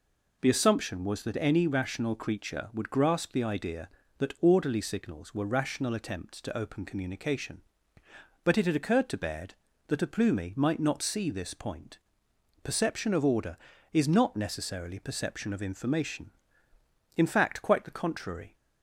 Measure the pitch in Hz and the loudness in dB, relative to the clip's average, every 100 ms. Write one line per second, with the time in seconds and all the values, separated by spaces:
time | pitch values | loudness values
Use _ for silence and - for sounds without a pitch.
0 | _ _ _ _ 127 123 214 208 - 90 | _ _ _ _ 2 6 4 4 0 -4
1 | 95 104 117 104 151 160 170 135 127 - | -2 -2 -4 0 2 4 4 0 -2 -4
2 | 113 110 - 107 - 71 104 113 104 135 | -4 -2 -4 -4 -4 -8 -6 -8 -2 2
3 | 147 165 - 131 113 101 92 82 80 - | 2 2 -2 -4 -2 -4 -4 -8 -10 -18
4 | _ _ 135 - 170 185 147 110 - 101 | _ _ -6 4 6 6 2 -2 -2 -8
5 | - 78 90 104 101 127 135 - 131 113 | -8 -14 -8 -6 0 -2 -2 -4 -4 -4
6 | - 90 - - - 113 107 - 90 98 | -6 -8 -8 -12 -8 -6 -6 -8 -8 -6
7 | 90 95 151 135 - 90 _ _ _ - | -6 -6 -4 -4 -6 -14 _ _ _ -20
8 | _ - - _ - 175 180 147 143 247 | _ -20 -20 _ 2 4 4 2 4 2
9 | 262 98 82 78 92 - _ _ - 147 | 2 -4 -4 -6 -10 -16 _ _ -4 0
10 | 175 - 233 113 87 107 147 160 151 - | 0 2 4 2 0 0 0 2 0 0
11 | - 214 180 98 90 - 113 80 82 - | -2 -2 -2 -4 -8 -8 -8 -8 -14 -20
12 | _ _ _ _ _ _ - - 226 - | _ _ _ _ _ _ -6 0 0 0
13 | 226 180 143 117 95 82 - - _ 160 | 0 4 4 4 0 -10 -20 -20 _ 0
14 | 143 190 254 104 104 - - 92 87 95 | 4 4 4 0 -4 -4 -6 -6 -6 -8
15 | - - - - 107 101 98 95 117 156 | -8 -6 -6 -6 -6 -4 -4 -4 -2 0
16 | 147 - 90 _ _ _ _ _ _ _ | -2 -8 -14 _ _ _ _ _ _ _
17 | _ - 165 220 - - - 196 - - | _ 2 4 4 2 0 2 2 2 -6
18 | 170 - - - 98 _ _ _ | -4 -4 -8 -8 -12 _ _ _